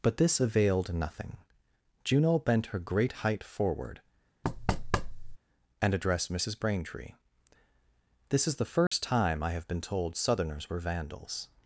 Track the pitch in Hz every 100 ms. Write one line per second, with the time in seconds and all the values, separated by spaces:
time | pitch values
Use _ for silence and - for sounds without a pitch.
0 | 120 110 165 - 123 110 104 95 92 85
1 | 76 - - - _ _ _ _ _ _
2 | - 139 160 165 139 113 - 95 85 95
3 | 127 - 110 107 - - 101 76 113 -
4 | _ _ _ _ - - - - - -
5 | - - - - _ _ _ _ 104 95
6 | 95 87 - 90 - 101 110 98 78 -
7 | - - _ _ _ _ _ _ _ _
8 | _ _ _ 139 - 135 117 - 175 -
9 | - 120 92 78 82 85 - 87 - 98
10 | 85 - - 110 82 73 - 87 85 85
11 | 73 73 - - - _